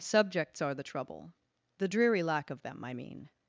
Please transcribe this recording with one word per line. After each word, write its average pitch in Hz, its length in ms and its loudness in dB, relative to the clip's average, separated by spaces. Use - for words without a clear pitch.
Subjects 190 600 2
are 143 100 0
the 135 80 -6
trouble, 135 480 -8
the 190 100 0
dreary 214 360 4
lack 156 260 0
of 131 140 -8
them, - 220 -10
I 123 100 -6
mean. 135 360 -10